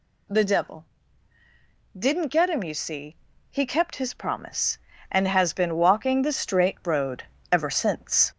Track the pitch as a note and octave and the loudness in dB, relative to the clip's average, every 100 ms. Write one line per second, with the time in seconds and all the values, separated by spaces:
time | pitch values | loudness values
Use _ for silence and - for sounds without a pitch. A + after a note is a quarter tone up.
0 | _ _ _ G#3 G3 F#3+ E3 D#3+ - _ | _ _ _ 0 2 2 0 -12 -18 _
1 | _ _ _ _ _ _ _ _ _ F#3 | _ _ _ _ _ _ _ _ _ -2
2 | A#3 D#4+ D4+ D#4 F4+ D4 E3+ D3+ - D3 | 0 0 0 2 2 0 -4 -6 -8 -8
3 | D3 - _ _ _ - C4+ D4 E4+ - | -10 -18 _ _ _ -4 0 0 -2 -2
4 | B3+ - F3+ G#2+ - - - - - - | -6 -4 -6 -6 -6 -6 -6 -6 -14 -20
5 | - F#3+ F#3+ F#3+ F3 - F3 E3 F3 G#3+ | -4 0 2 2 2 0 -2 4 4 4
6 | B3+ C4 C#4 C#4 - F#3 F3+ - F3 D3+ | 2 0 0 -2 0 2 2 0 -2 -2
7 | C3+ B2 - _ _ F3 C#3+ - A3 - | -2 -6 -12 _ _ 0 0 0 0 -2
8 | - - - | -2 0 0